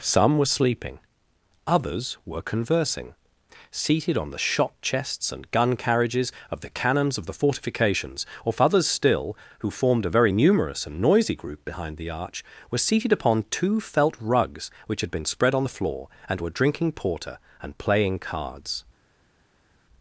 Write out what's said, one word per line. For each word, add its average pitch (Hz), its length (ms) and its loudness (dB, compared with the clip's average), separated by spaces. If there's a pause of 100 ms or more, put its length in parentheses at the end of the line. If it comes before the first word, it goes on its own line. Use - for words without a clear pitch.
Some 131 360 4
were 139 80 2
sleeping, 120 500 -2 (680)
others 123 580 -2
were 82 160 -6
conversing, 113 720 -2 (560)
seated 156 480 -2
on 76 140 -4
the 73 80 -10
shot - 420 0
chests - 500 -4
and 135 200 -12
gun 123 260 4
carriages 120 540 0 (180)
of 82 120 -8
the - 100 -14
cannons 139 480 0
of 80 80 -8
the - 60 -6
fortifications; 107 920 0 (180)
or 113 160 0
others 127 280 4
still, 92 500 0 (220)
who 107 100 -2
formed 120 380 2
a - 20 -2
very 110 220 6
numerous 107 580 2
and 76 140 -6
noisy 165 340 4
group - 300 -12
behind 82 320 -8
the 82 120 -8
arch, 82 360 -8 (260)
were 123 60 -2
seated 214 340 0
upon 113 400 4
two 208 300 0
felt 151 400 0
rugs, 110 500 0 (160)
which 107 140 -4
had 92 100 -4
been 80 140 -6
spread 127 280 2
on 135 120 0
the 131 60 -2
floor, 69 400 -6 (200)
and 90 140 -2
were 85 80 -4
drinking 147 420 0
porter - 460 -6 (240)
and 73 160 -12
playing 101 400 2
cards. 73 680 -8 (1160)